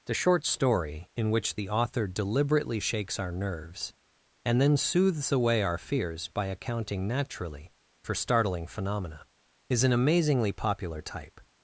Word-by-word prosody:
The - - -2
short 180 -4 +3
story, 85 - +1
in 110 -2 0
which 110 -1 +1
the 105 -2 -6
author 115 0 0
deliberately 115 +7 +1
shakes 105 0 -2
our 95 -2 -3
nerves 85 -3 -6 0.5
and 120 +1 +3
then 145 +2 +6
soothes 165 +1 +2
away 120 -4 +3
our 85 -3 0
fears 85 - -3
by 105 - -2
accounting 100 0 -4
naturally 90 - -5 0.3
for - - -4
startling 100 -8 +1
phenomena, 95 -5 -5 0.4
is 125 0 +3
an 130 - +5
amazingly 130 - +3
popular 90 -7 -3
type. - - -11
110 Hz, 145 wpm, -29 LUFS, 90-130 Hz, 0.5 s, then